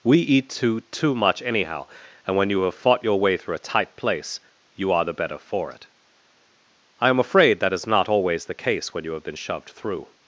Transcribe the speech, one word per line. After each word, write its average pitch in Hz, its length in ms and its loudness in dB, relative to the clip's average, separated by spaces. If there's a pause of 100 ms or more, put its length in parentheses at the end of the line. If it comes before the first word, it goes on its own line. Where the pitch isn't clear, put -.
We 131 140 6
eat 135 320 2
too 113 320 -2
too - 320 -2
much 104 300 0
anyhow, 90 420 -4 (400)
and 95 100 0
when 98 140 2
you 95 140 0
have 90 100 0
fought - 300 2
your 104 160 2
way 95 180 2
through - 160 -8
a - 160 -10
tight 104 280 -2
place, 95 420 -4 (340)
you 95 180 -2
are 85 140 2
the 82 80 -6
better 78 240 -6
for 82 340 -6
it. - 160 -20 (1120)
I 127 100 2
am 127 100 2
afraid 127 400 4
that 95 140 0
is 90 120 -6
not 107 240 0
always 90 360 0
the - 180 -12
case 104 320 -4
when 82 80 -6
you 80 100 -8
have 80 100 -10
been 78 120 -10
shoved 78 380 -10
through. 87 380 -8 (180)